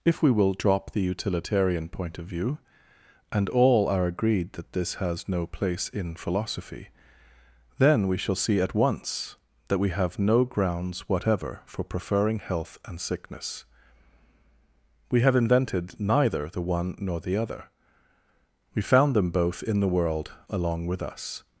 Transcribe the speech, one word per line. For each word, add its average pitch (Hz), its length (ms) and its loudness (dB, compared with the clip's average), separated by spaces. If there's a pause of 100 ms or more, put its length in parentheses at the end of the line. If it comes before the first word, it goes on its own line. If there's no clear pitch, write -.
If - 200 2
we 147 80 6
will 101 220 4
drop 98 380 0
the 104 100 0
utilitarian 90 840 0
point 85 300 -6
of 85 80 -8
view, 95 320 -4 (760)
and 98 180 0
all 123 380 4
are 90 200 2
agreed 90 460 0
that - 200 -12
this 90 220 -2
has 87 340 -4
no 87 160 -2
place 92 440 -4
in 87 260 -6
philosophy, 90 720 -4 (880)
then 131 300 6
we 92 100 2
shall 95 180 0
see 101 240 0
at 92 140 0
once - 600 -2 (320)
that 98 100 0
we 98 120 2
have 90 300 -2
no 110 240 4
grounds 90 640 -2
whatever 90 580 0
for - 180 -8
preferring 104 560 -2
health 82 460 -6
and 85 140 -10
sickness. - 680 -8 (1500)
We 123 100 4
have 127 140 4
invented 120 640 2
neither 104 500 2
the 92 140 -4
one 87 340 -2
nor 90 220 -4
the 92 180 -2
other. - 320 -6 (1040)
We 107 80 -2
found 131 340 4
them 92 140 2
both 87 320 0
in 104 200 0
the 98 80 2
world 82 420 -2 (180)
along 85 380 -2
with 87 160 -4
us. - 400 -10 (180)